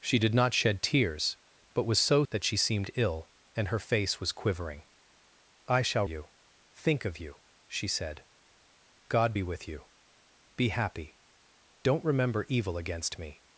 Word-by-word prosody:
She 125 - +3
did 110 0 +3
not 125 0 +5
shed 105 -5 +3
tears, 95 - +2 0.4
but - - 0
was 115 -3 +4
so 145 0 +6
that 110 -4 -4
she 105 - +2
seemed 100 -1 +2
ill, 80 -10 -1 0.3
and 110 -3 -1
her 110 -1 -1
face 105 -3 0
was 95 - 0
quivering. 85 -7 -4 0.8
"I 125 0 +4
shall 105 -3 +1
you... 80 -5 -7 0.4
think 150 -7 0
of 85 -7 -5
you," 75 -4 -13 0.3
she - - -4
said. - - -3 0.8
"God 115 0 +3
be 100 -3 -2
with 90 -2 -7
you; 75 -3 -12 0.7
be 125 -2 +2
happy. 95 -10 -4 0.6
Don't 135 +5 +2
remember 125 -8 +1
evil 110 -10 -1
against 85 -1 -4
me. 75 -3 -13
105 Hz, 160 wpm, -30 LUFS, 85-120 Hz, 0.8 s, so